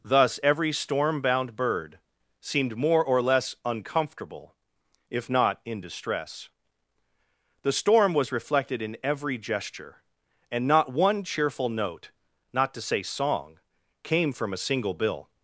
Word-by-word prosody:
Thus 130 -2 +5
every 155 +3 +4
storm 150 0 0
bound 130 -3 +1
bird 125 +2 -2 0.4
seemed 130 - -1
more 160 +5 +4
or 130 -3 +3
less 130 +1 +2
uncomfortable, 120 +7 -4 0.5
if 120 0 -5
not 130 0 +3
in 115 -3 -7
distress. 90 -3 -7 1.1
The 140 - +1
storm 205 +4 +5
was 140 -5 +1
reflected 130 0 -1
in 110 +1 -6
every 145 -2 -2
gesture, 110 - -6 0.5
and 120 +1 -2
not 150 -2 +5
one 195 +7 +3
cheerful 145 -7 -1
note, 105 -7 -5 0.4
not - - +1
to - - -9
say - - -1
song, 80 +3 -3 0.4
came 160 -2 +2
from 110 -6 -5
a - - -6
single 125 -3 -1
bill. 85 -5 -3
130 Hz, 135 wpm, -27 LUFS, 115-150 Hz, 1.1 s, Thus